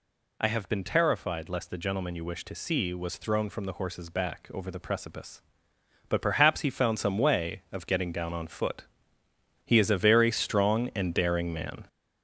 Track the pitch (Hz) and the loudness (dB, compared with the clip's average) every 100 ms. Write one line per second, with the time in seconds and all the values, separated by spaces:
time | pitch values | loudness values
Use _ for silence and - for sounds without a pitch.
0 | _ _ _ _ 107 113 - 101 92 165 | _ _ _ _ -2 -2 -2 -2 2 2
1 | 165 113 - 82 82 90 - 87 98 98 | 4 2 -2 -4 -2 -4 -4 -4 -2 -2
2 | 90 87 82 85 - - - 156 90 90 | -2 -4 -4 -6 -8 -10 -2 -2 0 -2
3 | 87 - - 107 104 - 95 - 92 - | -4 -6 0 0 0 -4 -6 -4 -6 -6
4 | 85 92 90 82 - - 90 87 - 98 | -6 -2 -4 -6 -10 -8 -8 -10 -4 -6
5 | - - - - _ _ _ _ _ _ | -4 -12 -14 -18 _ _ _ _ _ _
6 | _ 110 107 101 151 - 139 - 120 110 | _ 0 0 4 4 4 -4 0 0 2
7 | 104 98 147 107 85 90 _ 95 - 92 | 0 2 2 2 -2 -8 _ -10 -2 -2
8 | 90 87 85 85 80 - 104 - - _ | 0 -2 -4 -4 -6 -4 -4 -6 -14 _
9 | _ _ _ _ _ _ - 113 101 98 | _ _ _ _ _ _ 4 4 6 6
10 | 107 117 117 - - 104 101 110 120 - | 6 6 4 0 0 2 4 2 -2 -2
11 | 90 87 87 87 87 82 - - - _ | 0 0 2 0 0 -4 -6 -10 -18 _
12 | _ _ | _ _